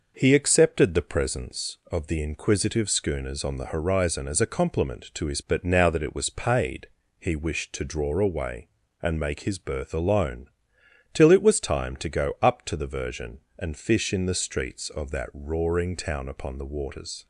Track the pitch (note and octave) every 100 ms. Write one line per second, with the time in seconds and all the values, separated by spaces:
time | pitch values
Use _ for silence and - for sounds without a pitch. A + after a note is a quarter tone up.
0 | _ - C3 C#3+ - - D#3 - G#2+ E2+
1 | - D#2 C#2 C2+ B1+ - - - - F2
2 | D2 D#2+ D2+ D2+ - G2+ G#2+ A#2 G#2 -
3 | E2 C#2+ C2 C#2 D2 C2+ B1+ D#2+ E2 F#2+
4 | F2 - C#2 D2+ A2+ - F3 - D2 A#1
5 | - - D#2 C#2+ - D#2+ F2+ F2+ F2 E2
6 | D2 C#2+ - - - B2 C2 C2+ - _
7 | _ _ - D#2 D#2+ D2+ - - C#2+ D2+
8 | D2 D#2+ G#2 D#2 B1+ A#1+ - _ _ _
9 | E2+ D#2+ D2 D2 - F#2+ - C2+ C2 D#2+
10 | E2+ G#2 D#2 A#1+ C2 _ _ _ _ _
11 | _ - D#3+ F#3+ G#3+ - - C#2+ B1+ C2
12 | D#2+ D2 C#2+ - A#2+ - - D#2 C#2 C2+
13 | B1+ - A#1+ A#1 _ - E2+ D#2 - A2
14 | - F#2+ F#2 F#2 - - B1+ - - -
15 | C#2+ C#2+ A#1 C#2+ C#2+ D#2+ E2 F2 F2+ E2+
16 | - C#2+ C2 C#2 C#2+ C2+ C#2 D2 C#2 -
17 | - -